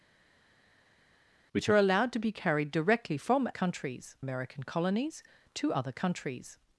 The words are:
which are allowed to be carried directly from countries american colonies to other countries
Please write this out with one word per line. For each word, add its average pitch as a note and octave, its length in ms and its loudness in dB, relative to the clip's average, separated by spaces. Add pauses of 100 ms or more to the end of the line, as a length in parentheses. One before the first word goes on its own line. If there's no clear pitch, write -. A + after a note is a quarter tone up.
(1500)
which G#3 160 0
are G#3+ 80 8
allowed G3+ 360 4
to A#3+ 60 -2
be G#3+ 140 -2
carried D3+ 380 0
directly E3+ 460 2
from B3 360 0
countries - 680 -6
american C3 440 -6
colonies G3 600 -2 (300)
to D4+ 200 -2
other C3 220 -2
countries - 640 -6 (220)